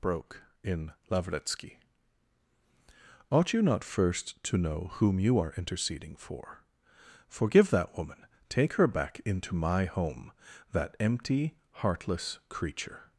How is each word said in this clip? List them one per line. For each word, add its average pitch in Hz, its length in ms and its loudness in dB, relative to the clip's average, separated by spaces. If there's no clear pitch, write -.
broke 87 420 -4
in 80 280 -4
Lavretsky. 87 680 -4
"Ought 160 220 4
you 226 80 2
not 147 220 4
first - 600 0
to - 140 0
know 85 360 -2
whom 98 260 2
you 113 200 4
are 82 180 -2
interceding 82 600 -8
for? - 480 -14
Forgive 190 420 6
that 87 260 0
woman, - 300 -10
take 147 260 0
her 170 140 4
back 76 360 -4
into 92 300 -2
my 87 320 2
home, 80 460 -4
that - 260 -2
empty, 135 580 0
heartless - 760 -4
creature! - 540 -8